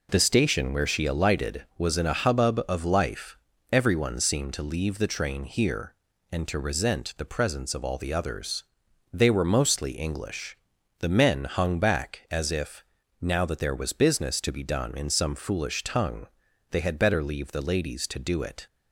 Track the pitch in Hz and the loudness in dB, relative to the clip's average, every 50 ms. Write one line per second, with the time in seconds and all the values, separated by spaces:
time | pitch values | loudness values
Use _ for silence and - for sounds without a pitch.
0 | _ - - 92 - - - 123 147 147 - - 67 65 67 71 73 - - - | _ 0 2 2 4 6 6 4 4 4 2 0 0 0 0 0 0 0 0 0
1 | 78 71 67 76 92 104 101 80 62 55 - - - _ _ - 85 85 78 87 | 0 0 2 2 4 4 4 2 0 -6 -6 -10 -14 _ _ -2 0 0 2 2
2 | 85 80 71 - - 127 120 123 117 117 113 - - - 92 85 82 85 90 98 | 2 0 0 2 2 2 4 4 4 4 2 0 -2 -2 -4 -2 0 2 4 4
3 | 90 - 104 - - - - _ _ _ _ _ _ _ 117 131 123 123 90 78 | 2 2 -2 -8 -14 -16 -18 _ _ _ _ _ _ _ 0 2 4 4 2 2
4 | 73 64 58 60 - - - 73 69 67 - - 71 73 82 87 92 104 95 101 | 0 -4 -2 0 0 0 0 -2 -4 -6 -6 -6 -4 -4 -2 0 0 -2 0 0
5 | 107 98 - - 82 71 67 69 69 69 - - 113 87 62 53 - - _ _ | -2 -2 0 -2 -2 -2 -2 -6 -8 -6 0 0 0 0 0 -4 -8 -12 _ _
6 | _ _ _ _ _ _ - 82 80 - - 76 67 73 69 76 98 120 104 67 | _ _ _ _ _ _ -4 -4 -4 -2 -4 -4 -4 -2 -2 0 0 0 0 -2
7 | - - - - 76 - - - 123 101 73 69 65 - 71 69 64 64 65 65 | -4 -10 -8 -8 -10 -6 -2 -2 0 0 0 -4 -6 -6 -6 -4 -4 -4 -4 -4
8 | 65 67 76 85 - 71 57 50 - - - - _ _ _ _ _ _ _ _ | -4 -2 -2 -2 -2 -4 -8 -8 -8 -8 -8 -8 _ _ _ _ _ _ _ _
9 | _ _ - 87 120 120 110 95 85 85 101 123 143 - - - - 69 - - | _ _ 2 6 6 6 6 6 4 6 6 6 6 4 2 0 -2 -6 -6 -4
10 | 78 78 76 - - - - - - - - _ _ _ _ _ _ _ _ _ | -4 -4 -4 -6 -8 -8 -10 -10 -12 -12 -16 _ _ _ _ _ _ _ _ _
11 | - 85 90 110 143 135 - 135 69 65 - - 90 90 90 85 101 110 95 69 | 0 2 4 6 6 6 4 2 -4 -4 0 0 2 2 2 2 2 2 2 0
12 | - - - - _ _ 85 82 78 73 82 76 73 - - - _ _ _ _ | -2 -8 -14 -20 _ _ -4 -4 -2 -2 -2 -2 -4 -6 -10 -20 _ _ _ _
13 | _ _ _ _ 87 87 87 87 90 82 80 - - 71 67 64 67 - - _ | _ _ _ _ -2 0 2 2 2 0 0 -2 -2 -2 -2 -2 -4 -6 2 _
14 | 135 160 151 - - 65 - - - 76 67 71 67 62 76 67 64 - 64 67 | 4 4 4 2 -2 -2 -4 -2 -4 -4 -6 -6 -4 -4 -2 -2 -2 -6 -6 -6
15 | 73 76 - - - 73 71 - - - 101 85 73 65 - - - - - 123 | -4 -2 0 0 0 0 -2 -4 -2 -2 -2 -2 -2 -2 -4 -6 -6 -2 -2 0
16 | 107 71 58 53 - - _ _ _ _ _ _ _ _ - 87 80 87 80 76 | 0 0 -4 -8 -14 -16 _ _ _ _ _ _ _ _ -4 -2 0 -2 0 2
17 | 107 104 95 80 73 71 76 71 71 - - 73 69 73 92 92 82 73 60 65 | 2 4 4 2 0 -2 -4 -6 -6 -6 -6 -4 -2 0 0 0 0 -4 -6 -6
18 | - - - 69 65 - 87 78 62 - - - - _ _ _ _ _ | -8 -8 -8 -6 -2 -2 -2 -2 -2 -6 -8 -14 -20 _ _ _ _ _